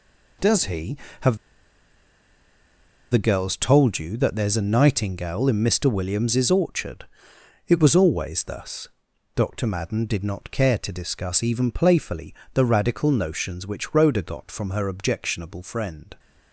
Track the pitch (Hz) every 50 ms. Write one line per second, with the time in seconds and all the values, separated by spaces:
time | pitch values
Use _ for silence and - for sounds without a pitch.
0 | _ _ _ _ _ _ _ _ - 202 226 185 - 104 90 80 80 92 135 -
1 | - - - - - 131 117 107 _ _ _ _ _ _ _ _ _ _ _ _
2 | _ _ _ _ _ _ _ _ _ _ _ _ _ _ _ _ _ _ _ _
3 | _ _ 120 113 95 110 101 92 92 95 - - - - 135 147 143 117 - -
4 | 78 82 101 123 135 117 - 104 104 104 101 113 101 101 107 120 143 147 - -
5 | 110 98 92 - 87 85 82 98 127 139 113 104 110 117 - - - 139 110 95
6 | 92 95 101 104 113 113 110 127 127 117 180 196 175 - _ - - 78 62 -
7 | - - _ _ - - - - - _ _ _ _ - 175 165 156 147 - 175
8 | 190 170 107 85 73 73 78 - - - - - - - - - - - _ _
9 | _ _ _ _ _ _ _ - 113 - - - 131 113 95 85 85 - 110 110
10 | 113 107 117 95 98 104 101 - _ - - - 131 135 117 - - - 90 90
11 | 87 - - - 95 90 87 - 117 117 117 113 127 120 - - 165 180 180 160
12 | - - 92 78 76 82 - - - - - 135 131 117 117 104 98 120 - -
13 | - 151 143 113 87 78 78 - - 98 90 90 95 98 101 - - - - 151
14 | 160 156 120 107 87 - 80 67 _ - - - 104 95 95 107 101 98 92 95
15 | - 131 117 - - - - 85 85 80 - 87 87 - - 117 107 95 80 76
16 | 71 - - - _ _ _ _ _ _